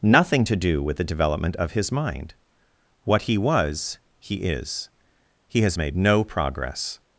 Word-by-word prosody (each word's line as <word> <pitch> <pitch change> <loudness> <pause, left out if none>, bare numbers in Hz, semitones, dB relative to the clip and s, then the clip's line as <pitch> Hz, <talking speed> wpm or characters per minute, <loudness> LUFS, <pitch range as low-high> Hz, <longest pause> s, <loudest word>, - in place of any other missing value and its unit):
Nothing 135 +4 +6
to 110 -1 +1
do 85 -6 +1
with 75 +1 -3
the 90 - -1
development 80 +1 -1
of 85 -2 -3
his 105 +2 -1
mind. 145 +3 -4 0.7
What 105 +1 +3
he 115 - +1
was, 75 -5 0 0.2
he - - -6
is. - - -4 0.6
He 115 - +1
has 95 -5 +2
made 75 0 -3
no 105 +3 +5
progress. 70 - -4
90 Hz, 160 wpm, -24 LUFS, 75-110 Hz, 0.7 s, Nothing